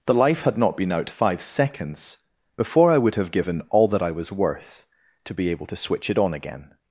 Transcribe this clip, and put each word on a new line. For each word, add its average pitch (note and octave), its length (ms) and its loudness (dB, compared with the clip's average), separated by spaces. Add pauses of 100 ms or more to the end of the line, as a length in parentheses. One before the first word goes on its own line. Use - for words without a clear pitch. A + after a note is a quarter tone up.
The B2+ 60 4
life C#3 300 4
had A2+ 140 2
not A2+ 200 2
been F#2 140 -2
out E2+ 180 -2
five F#2 320 0
seconds - 760 0 (400)
before E3 340 4
I D#3 60 4
would A#2 180 2
have F#2 160 -2
given F2 380 -2
all G#2+ 200 4
that G2 120 0
I F2 100 -2
was E2 200 -8
worth F#2+ 540 -4 (400)
to - 80 -8
be F2+ 160 -2
able E2 180 -6
to - 80 -10
switch - 340 -2
it - 80 0
on G2 160 2
again. C#2+ 400 -12 (160)